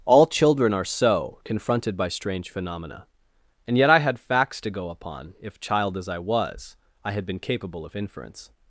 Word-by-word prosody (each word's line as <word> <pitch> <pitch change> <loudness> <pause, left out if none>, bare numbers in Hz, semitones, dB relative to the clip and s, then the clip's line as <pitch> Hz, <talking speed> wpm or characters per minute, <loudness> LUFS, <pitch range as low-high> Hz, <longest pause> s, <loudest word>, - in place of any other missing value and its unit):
All 155 - +9
children 145 -9 +4
are 95 -2 -2
so, - - +1
confronted 115 0 -2
by 90 0 -1
strange 90 0 -6
phenomena. 85 -5 -9 0.6
And 120 +1 +1
yet 140 +3 +7
I 165 - +10
had 130 -6 -1
facts 130 +3 0
to 110 - -5
go 95 -3 -8
upon 85 -1 -13
if, - - -14
child 100 -2 -1
as 95 0 -8
I 90 - -5
was, 110 +7 -3 0.3
I 105 - -3
had 100 -1 -5
been 95 0 -7
capable 90 -10 -6
of 85 - -18
inference. 100 -1 -11
100 Hz, 185 wpm, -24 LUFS, 90-120 Hz, 0.6 s, I